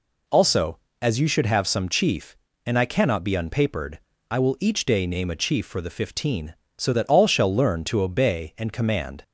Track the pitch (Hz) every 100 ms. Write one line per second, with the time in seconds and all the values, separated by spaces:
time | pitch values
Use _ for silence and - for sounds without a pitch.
0 | _ _ _ 147 190 104 80 - _ _
1 | 120 113 151 160 113 107 95 107 92 -
2 | 180 82 - _ _ _ - 120 123 -
3 | 190 101 95 92 82 - 147 82 71 78
4 | _ _ _ 120 131 - 202 214 - 104
5 | 90 90 90 82 - 135 - 95 82 -
6 | 104 - 151 104 78 - _ - - 117
7 | 107 156 208 - 101 98 135 82 80 110
8 | 92 90 131 82 78 - 113 - 110 101
9 | 67 69 -